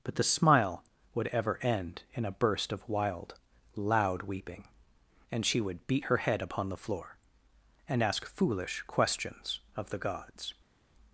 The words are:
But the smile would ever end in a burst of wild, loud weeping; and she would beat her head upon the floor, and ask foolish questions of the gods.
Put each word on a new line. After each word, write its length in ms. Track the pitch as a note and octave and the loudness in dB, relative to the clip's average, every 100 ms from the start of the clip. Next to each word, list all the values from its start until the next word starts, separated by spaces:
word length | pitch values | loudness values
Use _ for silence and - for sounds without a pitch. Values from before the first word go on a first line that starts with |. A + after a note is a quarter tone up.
But 120 | - | -4
the 80 | - | 0
smile 600 | A#2 - E3 C#3 G2 E2+ _ _ _ | 0 4 8 8 6 -4 _ _ _
would 140 | A#2+ A2 | -4 0
ever 320 | A#2+ G#2+ G2+ | 0 0 0
end 420 | B2 G#2+ F2 - - | 0 0 -2 -10 -10
in 120 | - | -6
a 60 | G#2+ | -6
burst 400 | F#2+ A2+ F#2 - | 2 2 2 -2
of 160 | G#2 - | -6 -2
wild, 460 | G#2 G#2 F2 F2+ - _ _ _ | 0 0 -2 -12 -18 _ _ _
loud 480 | - G2+ A2 G2 F#2 | -4 2 4 2 0
weeping; 440 | G2 F#2+ F2 F2 - - - _ _ _ _ | -4 -6 -8 -14 -16 -20 -20 _ _ _ _
and 140 | A#2+ | -2
she 160 | G#2+ B2 | 2 2
would 240 | G2 F2 | 0 -6
beat 200 | - C3 | -2 -2
her 160 | - B2 | 2 2
head 220 | - G#2 | 2 0
upon 280 | - - G2 | 0 -2 -2
the 80 | F2+ | -4
floor, 400 | - F#2 - - _ _ _ - _ _ - | -4 -4 -6 -18 _ _ _ -20 _ _ -2
and 120 | B2+ | 2
ask 240 | A2 - | 2 0
foolish 580 | - - F3+ F#2+ F2+ - | -6 0 0 0 -4 -8
questions 760 | - - A2 - - - - - - | -2 2 2 2 -6 -8 -10 -10 -8
of 140 | - G2+ | -8 -6
the 100 | G2+ | -4
gods. 560 | G2+ F2 - - - - _ _ _ _ - | -4 -6 -10 -12 -12 -12 _ _ _ _ -20